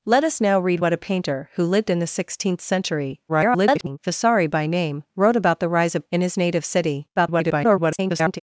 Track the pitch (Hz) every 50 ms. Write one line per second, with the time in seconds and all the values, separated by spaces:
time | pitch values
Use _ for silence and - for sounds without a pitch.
0 | _ 214 226 269 302 320 - - 214 202 196 190 180 185 180 170 175 170 170 160
1 | - - 196 180 175 - 139 131 143 _ _ - 175 170 185 214 220 - 180 170
2 | 170 160 - - 180 - - _ - 190 180 - - - 196 185 190 - 165 151
3 | 139 135 139 _ _ - 160 156 160 226 247 175 196 - 285 - - 147 139 -
4 | _ 180 165 - - 226 233 208 170 151 156 156 151 156 170 180 175 151 147 -
5 | - _ _ 185 196 220 233 233 180 180 165 _ 185 165 175 170 170 170 - 165
6 | - _ - 175 180 180 - 196 175 175 170 170 156 - - 185 165 160 143 139
7 | 147 _ _ - 175 165 170 165 165 170 156 147 147 226 202 180 165 160 160 -
8 | 190 190 175 - 160 160 - - _ _